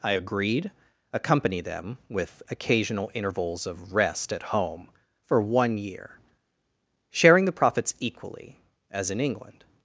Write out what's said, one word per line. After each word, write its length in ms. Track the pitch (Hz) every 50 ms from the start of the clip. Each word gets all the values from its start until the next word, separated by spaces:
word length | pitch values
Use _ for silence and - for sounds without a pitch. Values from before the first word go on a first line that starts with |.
| -
I 100 | 107
agreed 600 | 101 95 90 95 104 98 98 104 113 143 185 202 _ _ _ _ _ _ _ _
accompany 480 | - 113 - - 147 147 - - 92 87
them, 380 | 85 87 82 85 87 98 123 - _
with 360 | _ 117 95 85 - - - - -
occasional 600 | 117 _ - - 123 113 107 - 110 101 101 - -
intervals 500 | 113 101 98 95 98 90 85 85 85 -
of 280 | 95 87 87 92 92 92
rest 380 | 107 101 80 82 - - -
at 220 | 107 90 - - -
home, 360 | 90 90 82 80 78 73 - _ _ _ _ _ _ _
for 140 | _ 147 117
one 380 | 104 104 117 127 123 117 113
year, 420 | 104 101 98 92 - - - - - _ _ _ _ _ _ _ _ _ _ _ _ _ _ _ _ _ _
sharing 360 | - - - 165 165 185 190
the 60 | 185
profits 420 | 165 - 143 123 - 123 110 - -
equally, 640 | _ 127 117 - - - 98 - - 82 - - _ _ _ _ _ _ _
as 200 | - 98 98 90
in 100 | 95 110
England. 460 | 139 143 107 - - - - _ _ _ _ _